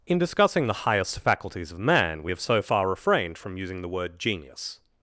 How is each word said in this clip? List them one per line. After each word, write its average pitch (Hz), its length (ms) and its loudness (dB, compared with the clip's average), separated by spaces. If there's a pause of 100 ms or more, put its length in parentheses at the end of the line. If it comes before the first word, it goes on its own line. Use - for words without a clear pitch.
In 175 100 2
discussing 175 500 2
the 107 60 0
highest 101 460 0
faculties 92 520 -2
of 85 80 -12
man 95 440 2
we 85 80 -4
have 90 120 -4
so 113 200 2
far 95 280 2
refrained 95 480 0
from 92 200 -10
using 92 240 -8
the 90 80 -8
word 90 280 -4
"genius." - 640 -6 (220)